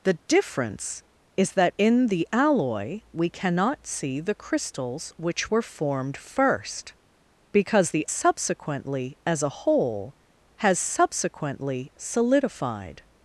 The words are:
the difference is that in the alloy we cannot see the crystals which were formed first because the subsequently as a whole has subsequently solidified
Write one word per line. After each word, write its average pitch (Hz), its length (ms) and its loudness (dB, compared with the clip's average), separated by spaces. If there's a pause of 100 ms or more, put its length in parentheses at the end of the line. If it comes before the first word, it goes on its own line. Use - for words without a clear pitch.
the 185 140 2 (100)
difference - 760 0 (340)
is 190 160 2
that 180 240 4
in 240 300 4
the 185 260 0
alloy 185 680 0 (120)
we 170 160 0
cannot 185 560 -2
see 135 340 -6
the 190 160 -4
crystals - 800 -6
which - 360 -4
were 226 100 2
formed 139 560 -4
first - 800 -2 (560)
because 202 400 4
the 156 180 -2
subsequently 139 1200 -2
as 151 180 2
a - 220 -4
whole 131 500 2 (420)
has 190 220 4
subsequently 139 1160 -2
solidified 196 1080 0 (220)